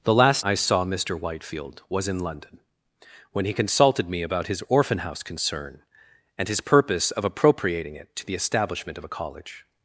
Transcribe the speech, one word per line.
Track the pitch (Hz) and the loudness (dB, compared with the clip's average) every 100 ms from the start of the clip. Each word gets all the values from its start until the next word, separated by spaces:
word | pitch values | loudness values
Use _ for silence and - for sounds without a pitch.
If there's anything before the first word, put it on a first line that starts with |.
The | - | 4
last | 110 131 139 | 6 6 6
I | 101 | 0
saw | 98 - 95 | 0 2 2
Mister | 92 95 - 85 | 2 -4 -4 -4
Whitefield | 85 80 - 78 71 67 _ | -6 -8 -8 -10 -10 -14 _
was | 95 95 | -4 -2
in | 92 | -2
London, | 87 73 - - _ _ _ _ - - _ | -4 -8 -16 -20 _ _ _ _ -20 -20 _
when | 101 98 | -2 0
he | |
consulted | 104 104 - 139 131 90 | 0 0 6 4 4 -2
me | 90 | -4
about | 85 87 85 | -2 -2 -2
his | 95 - | -6 2
Orphan | 135 135 95 | 2 2 -2
House | 87 76 | -4 -10
concern, | - 82 - 80 71 67 _ _ _ _ _ - | -10 -6 -6 -6 -10 -16 _ _ _ _ _ -6
and | 95 | -4
his | 107 | -4
purpose | - 143 - 87 - | 6 4 6 -2 -2
of | - | -2
appropriating | 98 - 151 143 95 85 76 78 | -4 4 4 4 -2 -2 -6 -12
it | - | -14
to | - | -12
the | - 92 | -8 -6
establishment | - 117 101 90 - 73 | -2 -2 -2 -6 -10 -12
of | |
a | 78 | -12
college. | - 80 71 - - _ _ | -8 -8 -10 -16 -18 _ _